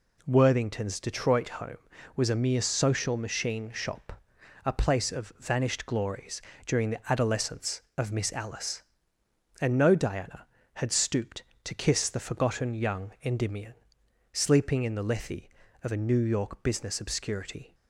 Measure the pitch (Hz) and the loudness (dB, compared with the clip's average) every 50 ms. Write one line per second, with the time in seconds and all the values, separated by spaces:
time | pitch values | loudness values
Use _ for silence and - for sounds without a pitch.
0 | _ _ _ _ _ - 127 131 131 131 127 123 113 107 - - 110 101 92 - | _ _ _ _ _ 4 6 8 8 8 6 4 0 -2 -4 -4 -4 -4 -6 -4
1 | - 120 - - - 143 123 120 - - - - - - - - _ _ - - | -6 -6 -6 0 2 4 4 4 2 -4 -10 -10 -10 -10 -12 -16 _ _ -20 -20
2 | - - - - 131 113 113 113 123 127 127 123 113 - - - - 135 135 - | -20 -10 -2 0 2 2 2 2 2 2 2 2 0 0 0 2 4 2 2 2
3 | - 131 120 117 113 113 - - - 120 110 110 110 110 113 - - - - - | 0 -2 -2 -2 -4 -4 -4 -2 -2 -2 -4 -4 -8 -8 -8 -6 -6 -6 -6 -8
4 | - - - - _ _ _ _ - - - - - 135 - - - - 139 123 | -12 -16 -16 -16 _ _ _ _ -20 -20 -20 -4 -4 -2 0 2 2 2 2 2
5 | - - - 143 110 - - - - - 123 127 131 123 - - - - 123 110 | 0 -2 -4 -6 -8 -10 -16 -14 -4 -2 0 2 2 0 -2 -6 -4 -2 0 0
6 | 101 98 98 - - - - - - - - - - - 127 117 113 107 113 - | 0 0 -4 -6 -10 -12 -12 -12 -12 -18 -20 -14 -4 0 2 2 2 0 -2 -4
7 | - - 135 123 123 110 110 110 - - 113 110 - - - - _ _ _ - | -2 -2 0 2 2 2 2 0 -2 -4 -6 -6 -6 -8 -8 -8 _ _ _ -4
8 | 120 104 107 110 98 - - 127 107 110 - - - - - - _ _ _ _ | -4 -2 -2 -2 -2 -2 -4 -4 -8 -8 -10 -8 -6 -6 -6 -8 _ _ _ _
9 | _ _ _ _ _ _ _ _ _ _ _ - - 127 123 131 143 165 190 156 | _ _ _ _ _ _ _ _ _ _ _ -2 0 2 4 6 6 6 6 6
10 | 139 110 98 98 92 - - - - _ _ _ _ _ _ - - 113 - - | 2 -2 -2 -4 -8 -10 -14 -20 -20 _ _ _ _ _ _ -6 -4 0 2 0
11 | - - - 127 113 - - - - _ _ _ _ - - - - - 139 - | 2 2 0 -2 -2 -2 -12 -16 -16 _ _ _ _ -10 -8 0 2 2 2 4
12 | - - - - - - 123 - 131 120 - - 127 120 117 110 117 110 98 95 | 0 -2 -4 -6 -6 -6 -2 0 0 0 0 -2 -4 -4 -2 -2 -2 -2 -2 -4
13 | 95 98 - _ - 131 120 117 120 101 104 104 107 113 120 _ _ _ _ _ | -6 -10 -14 _ -2 -2 0 0 0 -2 -2 -6 -10 -12 -18 _ _ _ _ _
14 | _ _ _ _ _ _ - - - - 147 143 143 - 147 131 123 113 110 104 | _ _ _ _ _ _ -4 -4 4 6 6 6 6 4 0 0 0 -2 -2 -2
15 | 101 107 120 107 - - - - - - _ - - - _ - - 120 113 104 | 0 0 -2 -2 -2 -8 -10 -10 -10 -16 _ -20 -20 -20 _ -10 -6 -4 -2 -2
16 | 107 113 123 120 117 113 113 101 98 - - - _ 127 113 - - 101 - - | 2 2 4 4 4 2 2 0 0 -4 -8 -4 _ -2 -2 -2 -6 -6 -8 -6
17 | 104 - - - - - 107 95 95 - - 101 - - _ _ _ | -6 -6 -6 -6 -4 -4 -6 -6 -6 -10 -14 -14 -16 -18 _ _ _